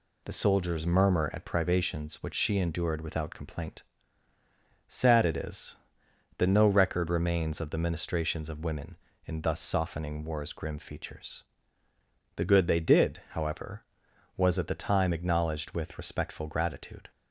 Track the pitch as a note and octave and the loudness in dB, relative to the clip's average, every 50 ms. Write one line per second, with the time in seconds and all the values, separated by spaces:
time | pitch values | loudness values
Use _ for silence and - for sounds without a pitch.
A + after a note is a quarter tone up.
0 | _ _ _ _ _ - F#2 - - G#2 G2 G2 F2 F2 E2+ D#2+ D#2+ E2+ F2 F#2 | _ _ _ _ _ -6 -4 0 2 4 2 4 2 0 -2 -2 0 2 4 6
1 | G2 G2 F#2 E2 D#2 - - - - - - E2+ D#2+ E2+ F2+ F#2 F2 - - D#2 | 6 6 4 2 0 -2 -4 -8 -8 -2 -2 0 2 2 2 2 0 0 -4 -6
2 | D2+ D2+ - - - E2 - - - - G#2 G2 F2+ E2+ D#2 F2 E2+ E2 D#2+ D#2 | -6 -8 -8 -8 -8 -6 -4 -2 -2 0 0 2 0 0 0 0 -2 0 -2 -2
3 | D#2 D#2 - E2 D#2 D2+ - - D2+ - - - E2 D#2+ - - - _ _ _ | -4 -4 -4 -4 -4 -4 -6 -12 -14 -10 -6 -6 -6 -6 -8 -14 -20 _ _ _
4 | _ _ _ _ _ _ _ _ _ _ _ _ _ _ _ _ _ _ - - | _ _ _ _ _ _ _ _ _ _ _ _ _ _ _ _ _ _ -4 2
5 | - B2 A#2+ A#2 G2+ E2 D2+ D#2+ - - - - - - - _ _ _ _ _ | 6 6 6 6 6 2 0 0 -4 -4 -6 -8 -8 -10 -12 _ _ _ _ _
6 | _ _ _ _ _ _ _ - F#2 F#2 G2 G#2 G#2+ G#2 G2 G2+ F#2+ - - F#2 | _ _ _ _ _ _ _ 0 2 4 6 6 6 6 6 6 4 4 2 -2
7 | E2+ D#2+ F2 E2+ E2+ E2+ E2+ E2+ D#2+ D#2+ D#2 - E2 D#2 - E2 E2 E2+ E2 D#2+ | 0 0 0 0 2 2 0 0 0 -2 -2 -4 -4 -4 -2 -2 0 0 -2 -2
8 | - - - E2+ E2 - - D#2+ D#2 D#2+ D#2 D2+ D#2 E2 D#2 D2 C#2+ - D#2+ - | -4 -2 -2 -2 -2 -2 -4 -4 -6 -6 -8 -4 -4 -4 -4 -4 -6 -10 -14 -20
9 | _ _ _ _ _ - D#2+ D#2+ D#2 E2 D#2 - - - - E2 D#2+ - - E2 | _ _ _ _ _ -6 -6 -2 0 0 0 0 0 0 0 0 -2 -2 -4 -6
10 | D#2 D2+ D2+ D2+ D2+ D#2+ D#2+ D2+ D2 - - - - D#2 D2+ D2 - - D2+ C#2+ | -6 -4 -6 -6 -4 -4 -4 -4 -6 -8 -8 -6 -6 -6 -6 -6 -8 -12 -12 -12
11 | - - - D2+ - - - - _ _ _ _ _ _ _ _ _ _ _ _ | -10 -12 -14 -14 -12 -14 -14 -14 _ _ _ _ _ _ _ _ _ _ _ _
12 | _ _ _ _ _ _ _ - F#2 F2+ G2+ F#2+ F2+ F2 E2+ E2+ D#2+ - C#3+ F3 | _ _ _ _ _ _ _ -4 4 6 6 6 6 4 0 0 4 4 6 6
13 | C3+ D2+ D2+ - - - - E2 D#2 D2+ D2+ - - - G2 G#2 _ _ _ _ | 6 2 -2 -10 -18 -8 -6 -4 -2 -2 -4 -6 -8 -10 -10 -14 _ _ _ _
14 | _ _ _ _ _ _ _ - F#2 F#2 E2+ F#2 E2+ - D#2+ - - - G2+ G2 | _ _ _ _ _ _ _ 2 2 4 4 2 0 -2 -4 -4 0 2 2 4
15 | F#2 F2+ E2+ E2 F2 F2 E2+ E2+ E2+ D#2+ D#2 D2+ - - - E2+ D#2 - - - | 4 2 0 0 0 0 2 2 2 0 -2 -4 -6 -6 -4 -4 -4 -4 -8 -4
16 | - - - - E2 - - - D#2 D#2 - D#2+ E2 E2+ C#2+ C2+ - - - - | -4 -2 -2 -2 -4 -4 -4 -8 -8 -4 -2 -2 -2 -2 -2 -6 -12 -14 -14 -16
17 | - - _ _ _ _ | -16 -20 _ _ _ _